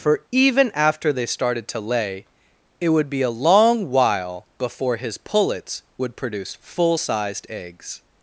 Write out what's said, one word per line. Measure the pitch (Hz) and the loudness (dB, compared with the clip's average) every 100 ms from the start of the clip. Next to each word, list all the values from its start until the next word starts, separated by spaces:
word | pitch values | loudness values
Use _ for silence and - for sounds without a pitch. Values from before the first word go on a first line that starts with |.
For | 156 151 _ | 2 0 _
even | 254 269 254 254 | 2 4 4 2
after | - 151 - 160 | 2 0 2 -2
they | 131 117 | -2 -4
started | - 123 120 110 | -2 -2 -2 -6
to | 113 | -8
lay, | 107 120 104 95 - _ _ _ _ _ | -2 -2 -2 -6 -14 _ _ _ _ _
it | 170 | 0
would | 160 147 | 2 0
be | 135 | -2
a | 123 | -2
long | 117 151 196 226 233 160 | 0 4 6 6 2 0
while | 127 120 101 90 90 _ _ | 2 4 2 -4 -10 _ _
before | 123 - 131 | -6 -2 -2
his | 113 117 - | -2 -6 -10
pullets | - 208 170 95 - - _ | -2 0 0 -2 -8 -14 _
would | - 127 | -6 -6
produce | - 123 104 95 - | -4 -6 -6 -8 -14
full | - - 170 | -12 0 0
sized | 165 - 110 104 101 - | 0 -2 -2 -2 -6 -10
eggs. | 110 90 87 - - _ _ | -12 -12 -16 -18 -18 _ _